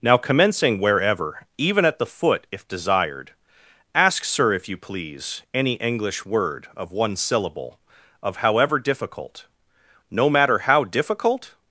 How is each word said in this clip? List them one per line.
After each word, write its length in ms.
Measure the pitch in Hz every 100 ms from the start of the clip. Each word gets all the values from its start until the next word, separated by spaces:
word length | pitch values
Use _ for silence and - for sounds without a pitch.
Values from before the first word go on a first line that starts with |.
"Now, 140 | 120 123
commencing 600 | - 135 202 - 143 101
wherever, 640 | 104 101 98 95 76 - - -
even 260 | 160 202
at 140 | 170 -
the 80 | 120
foot 400 | - 165 98 _
if 160 | 92 _
desired! 680 | 92 87 95 82 67 67 _ _ _ _ _ _
ask, 300 | 156 185 -
sir, 280 | - - 117
if 160 | 95 -
you 80 |
please, 680 | 92 - 95 80 69 - - _
any 200 | 127 135
English 520 | 117 117 120 104 -
word 420 | 95 110 87 69 -
of 160 | - 85
one 240 | 95 110
syllable, 600 | 95 - 120 90 76 62 _ _ - _ _
of 140 | 101 95
however 420 | 113 110 139 147
difficult!" 680 | 139 135 104 - 65 - - _ _ _ _ _ _
"No 180 | 107 143
matter 300 | 143 139 107
how 260 | - 147
difficult?" 680 | 104 120 - 208 233 254 - _ _